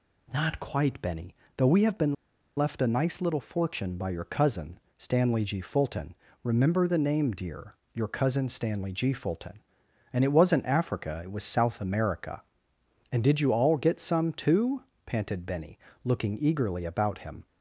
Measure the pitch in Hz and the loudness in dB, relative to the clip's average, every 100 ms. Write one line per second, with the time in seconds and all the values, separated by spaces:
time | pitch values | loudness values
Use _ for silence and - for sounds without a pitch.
0 | _ _ - 135 156 - - 143 143 131 | _ _ -6 -2 -2 -4 -4 0 0 -2
1 | 90 82 85 _ _ - 131 185 220 202 | -6 -6 -10 _ _ 2 4 6 4 2
2 | 147 143 _ _ _ - 147 - 123 120 | -2 -2 _ _ _ -2 -2 0 0 2
3 | 170 - 175 156 - 170 165 - 92 90 | 0 -2 -2 -2 -4 -2 -2 -2 -6 -4
4 | 95 85 85 - 147 95 78 90 _ _ | -4 -4 -4 2 2 2 -6 -14 _ _
5 | - 123 123 117 104 101 - 143 139 95 | -2 2 2 2 0 -4 -2 0 0 -2
6 | 78 - _ _ 123 117 139 175 175 170 | -10 -14 _ _ 0 2 4 4 2 2
7 | 143 151 143 95 90 73 - _ _ 113 | 2 2 0 -2 -6 -8 -14 _ _ -4
8 | 107 - 135 135 131 - 113 104 95 92 | -4 0 0 2 -2 -2 -2 -2 -4 -2
9 | 131 131 98 85 - - _ _ _ _ | -2 0 -4 -6 -10 -16 _ _ _ _
10 | _ 123 135 147 175 143 120 143 - - | _ 0 4 6 6 4 2 0 0 -6
11 | 80 80 90 101 - - 117 - 95 104 | -4 -6 -6 -4 0 2 2 0 -2 0
12 | 110 85 - - _ _ _ _ _ _ | 0 -2 -8 -12 _ _ _ _ _ _
13 | _ 123 120 147 143 110 139 156 156 170 | _ 0 2 2 2 2 2 4 2 0
14 | - 165 165 - - 180 247 269 _ _ | 0 0 0 -2 2 2 2 -4 _ _
15 | - 113 104 95 90 87 80 - - - | -6 -4 -2 -6 -4 -8 -8 -16 -20 -10
16 | 120 120 104 104 151 156 110 90 85 85 | -2 -2 -2 0 0 2 -2 -2 -4 0
17 | 104 - 82 73 - _ | -2 -2 -12 -14 -18 _